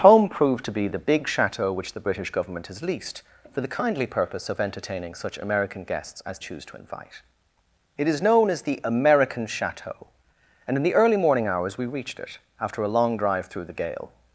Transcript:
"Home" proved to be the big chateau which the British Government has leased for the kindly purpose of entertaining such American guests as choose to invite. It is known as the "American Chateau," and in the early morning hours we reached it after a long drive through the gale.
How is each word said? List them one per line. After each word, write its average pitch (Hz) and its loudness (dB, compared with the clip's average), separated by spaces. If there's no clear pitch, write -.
"Home" 208 10
proved 135 2
to 117 -6
be 101 0
the 92 -6
big 151 2
chateau 101 0
which 92 -6
the 98 -10
British 95 -4
Government 87 -6
has 98 -12
leased 165 -6
for - -4
the - -6
kindly 185 -2
purpose - -2
of 101 -4
entertaining 92 -6
such - -10
American 101 -2
guests - -8
as 95 -10
choose 80 -12
to - -18
invite. - -16
It 147 0
is 151 0
known 214 6
as 160 -4
the 135 -2
"American 127 4
Chateau," - -8
and 127 -2
in 139 0
the 170 0
early 220 6
morning 139 2
hours 92 -2
we 123 -4
reached 127 -8
it - -14
after 110 -6
a 104 0
long 117 2
drive 98 0
through 87 -8
the 80 -12
gale. 82 -6